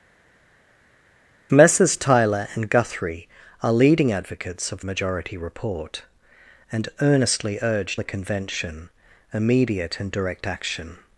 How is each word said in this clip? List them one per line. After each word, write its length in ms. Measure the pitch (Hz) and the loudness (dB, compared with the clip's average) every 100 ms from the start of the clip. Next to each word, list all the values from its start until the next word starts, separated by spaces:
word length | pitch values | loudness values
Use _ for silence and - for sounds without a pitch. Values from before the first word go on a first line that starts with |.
| _ _ _ _ _ _ _ _ _ _ _ _ _ _ _ | _ _ _ _ _ _ _ _ _ _ _ _ _ _ _
Messrs 440 | 139 165 - 175 - | 8 8 8 2 2
Tyler 500 | 139 127 107 101 104 | 4 4 4 0 -4
and 140 | - 110 | -6 0
Guthrie 580 | 123 113 - 90 82 - - - _ | 0 0 -6 -8 -8 -16 -20 -20 _
are 120 | 120 | 0
leading 400 | 117 139 160 135 | 4 4 4 2
advocates 580 | 98 90 101 110 87 - | -2 -6 -10 -10 -8 -10
of 140 | 98 | -8
majority 540 | 95 95 98 90 - 90 | -8 -6 -4 -4 -8 -10
report, 640 | 85 - 117 87 78 - - _ _ _ - - _ | -10 -8 -8 -6 -10 -14 -18 _ _ _ -20 -20 _
and 200 | 113 107 - | -6 -6 0
earnestly 600 | 143 139 123 - 107 101 | 2 4 2 -2 -4 -4
urged 400 | 117 107 92 - | -2 -2 -4 -6
the 80 | 104 | -6
Convention 800 | 101 92 101 95 - 87 78 87 _ _ _ _ | -8 -4 -4 -4 -8 -8 -10 -18 _ _ _ _
immediate 680 | 107 110 127 120 98 82 - | -2 2 4 2 0 -4 -6
and 100 | 98 | -6
direct 360 | 101 92 87 104 | -2 -4 -4 -8
action. 500 | 85 - - 80 85 _ | -6 -8 -10 -12 -16 _